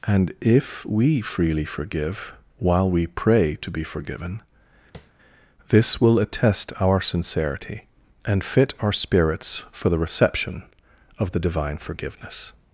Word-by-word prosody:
And 95 -6 +1
if 120 +4 +2
we 120 +7 +2
freely 80 -6 -2
forgive 75 0 -6 0.2
while 90 +1 +2
we 85 -2 0
pray 95 -2 +2
to - - -8
be 80 - -5
forgiven, 90 +5 -9 1.3
this 110 +4 +5
will 115 -1 +6
attest 105 -1 +1
our 95 0 +3
sincerity, 80 -5 -2 0.4
and 100 -3 0
fit 130 0 +2
our 105 -2 0
spirits 90 -5 +2
for - - -1
the 85 -2 0
reception 80 - 0 0.5
of 90 - -3
the 85 - -2
divine 80 -4 -3
forgiveness. - - -9
90 Hz, 125 wpm, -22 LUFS, 80-105 Hz, 1.3 s, will